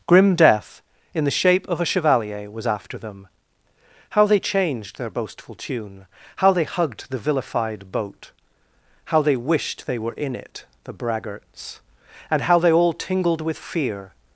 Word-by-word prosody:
Grim 185 Hz, +2 st, +7 dB
death, 155 Hz, -, +4 dB, 0.3 s
in 155 Hz, -, 0 dB
the 140 Hz, -, +1 dB
shape 185 Hz, +3 st, +3 dB
of 175 Hz, -, -2 dB
a 175 Hz, -, 0 dB
Chevalier, 105 Hz, -, +1 dB
was 110 Hz, +3 st, -7 dB
after 105 Hz, -3 st, -3 dB
them. 100 Hz, -3 st, -12 dB, 0.8 s
How 210 Hz, 0 st, +5 dB
they 210 Hz, -1 st, +4 dB
changed 170 Hz, -, -2 dB
their -, -, -5 dB
boastful -, -, -8 dB
tune! 100 Hz, -6 st, -8 dB, 0.3 s
How 195 Hz, 0 st, +6 dB
they 180 Hz, -3 st, +1 dB
hugged 160 Hz, -, -3 dB
the 130 Hz, -1 st, -4 dB
vilified 110 Hz, -6 st, -3 dB
boat! 100 Hz, 0 st, -6 dB, 0.7 s
How 155 Hz, -, +3 dB
they 145 Hz, -2 st, +2 dB
wished 145 Hz, +5 st, -2 dB
they 125 Hz, -, -3 dB
were 115 Hz, +1 st, -4 dB
in 135 Hz, -4 st, -5 dB
it, -, -, -13 dB, 0.2 s
the -, -, -10 dB
braggarts! 110 Hz, -3 st, -7 dB, 0.5 s
And -, -, +1 dB
how 175 Hz, 0 st, +5 dB
they 170 Hz, 0 st, +5 dB
all 170 Hz, +1 st, +4 dB
tingled 175 Hz, -3 st, -1 dB
with 160 Hz, 0 st, -3 dB
fear 100 Hz, -, -5 dB
145 Hz, 165 wpm, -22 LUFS, 110-175 Hz, 0.8 s, Grim